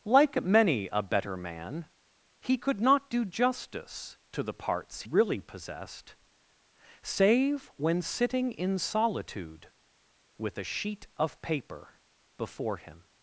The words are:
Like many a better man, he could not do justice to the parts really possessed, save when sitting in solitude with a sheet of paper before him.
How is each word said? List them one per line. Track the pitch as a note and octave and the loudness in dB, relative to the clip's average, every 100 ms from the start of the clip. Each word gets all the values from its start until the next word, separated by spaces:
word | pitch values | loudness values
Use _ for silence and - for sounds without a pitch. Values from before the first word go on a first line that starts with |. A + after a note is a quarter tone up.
Like | G3+ C4 D4 - | 6 6 6 2
many | E3+ G#3+ G#3+ A#2+ F#2+ | 4 6 6 2 0
a | G#2 | -2
better | G2+ G#2 G2+ F#2+ | 2 0 0 -6
man, | F2+ E2 F2 D3+ D#3 _ _ _ _ _ | -6 -6 -6 -8 -10 _ _ _ _ _
he | - B3+ | -2 0
could | - G#3 | 0 2
not | B3 C#4 - | 4 4 2
do | A#3+ | -2
justice | G#3 F#3 B3 B3 - E2 - - - - _ | -2 2 0 0 -8 -10 -10 -14 -14 -18 _
to | - | -4
the | G#2+ | -4
parts | - - F2+ - - | -4 -2 -2 -4 -14
really | A2+ E3 A3 A2+ | 0 2 2 0
possessed, | - F#2 - D2+ F#2 - - - _ _ _ _ _ _ - - | -6 -14 -10 -10 -12 -14 -20 -20 _ _ _ _ _ _ -20 -16
save | - - G3 A#3+ C#4 C#4+ - - | -10 2 4 4 2 -2 -8 -4
when | D3+ F3 | 0 0
sitting | F3 - A#3+ B3+ B3+ | -2 -2 -2 0 -2
in | - F#3 F#3+ | -2 -2 -2
solitude | - G#3+ A3+ C3+ F#2 G#2 E2 D#2+ - _ _ _ _ _ _ - | -2 0 0 -2 -6 -8 -10 -12 -20 _ _ _ _ _ _ -6
with | A2 - | -6 -4
a | |
sheet | F#2+ - G#3 G#3 - - | -8 -6 -6 -8 -14 -2
of | D3+ - | -2 -2
paper | - D3+ - D#2 E2+ _ _ _ _ - | -4 -4 -4 -14 -14 _ _ _ _ -10
before | A2+ - A#2 F#2+ | -8 -6 -6 -6
him. | - E2 _ _ | -10 -20 _ _